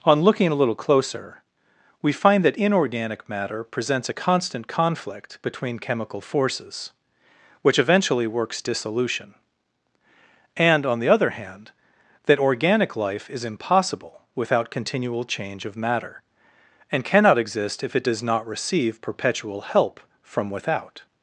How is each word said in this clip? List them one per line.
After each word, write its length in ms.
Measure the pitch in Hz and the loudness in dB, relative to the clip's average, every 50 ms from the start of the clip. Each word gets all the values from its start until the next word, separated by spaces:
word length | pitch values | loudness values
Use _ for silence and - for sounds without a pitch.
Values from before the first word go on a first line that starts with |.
| - | 6
On 200 | 170 151 151 165 | 4 4 6 6
looking 240 | 208 220 - 202 | 4 4 4 2
a 80 | 165 151 | 2 4
little 200 | 143 139 117 107 | 2 2 2 2
closer, 680 | - - - 143 135 123 - - 101 98 92 - - _ _ _ _ _ _ _ _ _ _ _ _ | -2 2 4 4 4 2 0 -10 -12 -14 -16 -20 -20 _ _ _ _ _ _ _ _ _ _ _ _
we 120 | - 147 143 | -2 -2 -2
find 320 | - - 196 202 202 170 | 4 4 4 4 6 4
that 100 | 143 | 2
inorganic 760 | 131 - 196 208 208 185 151 120 113 117 113 110 110 - - | 2 2 0 2 2 2 0 0 -2 -4 -4 -6 -8 -10 -10
matter 380 | - 107 101 101 98 110 110 117 | -10 -6 -6 -6 -6 -6 -10 -10
presents 460 | _ - 135 113 - 139 127 120 - | _ -6 -6 -2 -2 -2 -2 -2 -6
a 80 | - | -10
constant 500 | - - 180 180 180 180 - - 123 113 | -4 0 2 2 2 0 -4 -10 -10 -10
conflict 720 | - - - 165 165 165 - - 104 98 104 - _ - - - | -6 -2 0 0 0 0 -4 -8 -12 -12 -12 -16 _ -20 -8 -8
between 340 | 123 - - 139 123 120 113 | -8 -6 -6 -8 -6 -6 -8
chemical 420 | - - 123 113 110 - - 101 | -6 -6 -4 -4 -4 -8 -10 -12
forces, 720 | - - - 147 135 123 - - 104 98 - - - - _ _ _ _ _ _ _ _ _ _ _ _ _ _ | -10 -4 -2 0 0 0 -2 -6 -12 -14 -14 -14 -14 -16 _ _ _ _ _ _ _ _ _ _ _ _ _ _
which 160 | _ 139 - - | _ 2 4 4
eventually 480 | 127 131 175 196 190 - 139 123 117 | 4 6 4 4 4 2 0 0 0
works 340 | 110 110 120 113 - - - | -2 -2 -2 -4 -4 -6 -8
dissolution; 760 | - - 117 - - 110 107 120 123 117 - - 104 101 _ _ _ _ _ _ _ _ _ _ _ _ _ _ _ _ _ _ _ _ _ _ _ _ _ | -4 -4 -4 -4 -6 -4 -2 -2 -2 -2 -4 -8 -10 -14 _ _ _ _ _ _ _ _ _ _ _ _ _ _ _ _ _ _ _ _ _ _ _ _ _
and 280 | - 165 170 160 151 135 | 2 4 4 4 4 2
on 140 | 139 120 117 | 0 -2 0
the 100 | 117 143 | 4 4
other 220 | 208 220 196 123 | 4 4 4 -2
hand, 400 | - - 104 95 95 98 110 - _ _ _ _ _ _ _ _ _ _ _ | -2 -6 -12 -14 -16 -18 -20 -20 _ _ _ _ _ _ _ _ _ _ _
that 140 | - 147 139 | 2 4 4
organic 560 | 139 135 131 117 151 170 208 226 196 - - | 4 2 2 2 2 2 4 2 2 0 -2
life 340 | 113 104 98 98 104 - - | -4 -2 -2 -4 -6 -10 -10
is 140 | - 123 120 | -10 -8 -8
impossible 760 | 113 107 - - - 180 190 185 - - 92 - - - - _ _ _ | -8 -8 -10 -2 2 2 2 2 0 -6 -8 -10 -20 -20 -20 _ _ _
without 380 | 135 117 - 131 117 117 - | -6 -2 0 0 0 0 -2
continual 520 | - 131 110 - - 131 123 123 117 117 123 | -6 -8 -6 -4 -6 -4 -4 -4 -6 -6 -6
change 400 | - - - 104 98 101 98 - | -6 -8 -8 -8 -10 -10 -10 -12
of 120 | 107 98 | -10 -8
matter, 480 | 113 110 117 120 113 - - - - _ _ _ _ _ _ _ _ _ _ _ _ _ _ | -4 -2 -2 -2 -2 -4 -8 -16 -20 _ _ _ _ _ _ _ _ _ _ _ _ _ _
and 140 | - 135 123 | -4 -2 0
cannot 340 | - - 202 214 202 147 117 | 4 4 6 8 8 6 6
exist 460 | 113 107 - 110 104 104 - - - | 2 -2 -4 -4 -4 -4 -6 -6 -8
if 100 | 120 - | -2 -2
it 80 | 131 | 0
does 220 | - 123 117 107 120 | 0 0 -2 -2 -2
not 240 | 117 113 110 113 113 | -2 -2 -2 -2 -6
receive 520 | 107 - - - 196 170 123 113 110 _ | -10 -8 -6 -2 0 0 0 0 -2 _
perpetual 600 | - - 104 - - 127 117 - - 107 98 101 | -10 -10 -8 -2 -2 -2 -2 -2 -8 -8 -10 -8
help 400 | - - - 208 135 98 _ - _ _ _ _ | -10 0 2 2 2 2 _ -14 _ _ _ _
from 300 | _ _ - - 208 202 | _ _ -4 -4 -4 -4
without. 540 | - 98 - 160 160 131 117 - _ - - _ _ _ | -6 -6 -4 -2 -4 -4 -6 -10 _ -20 -20 _ _ _